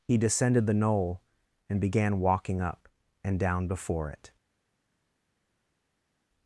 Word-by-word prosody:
He 120 Hz, -4 st, +2 dB
descended 115 Hz, +1 st, +3 dB
the 110 Hz, -, +3 dB
knoll 100 Hz, -4 st, +1 dB, 0.5 s
and 100 Hz, 0 st, -1 dB
began 100 Hz, 0 st, +1 dB
walking 95 Hz, 0 st, 0 dB
up 90 Hz, -3 st, -6 dB, 0.3 s
and 95 Hz, -1 st, -2 dB
down 90 Hz, -1 st, 0 dB
before 85 Hz, -4 st, -4 dB
it. 70 Hz, -, -17 dB
95 Hz, 110 wpm, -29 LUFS, 90-105 Hz, 0.5 s, descended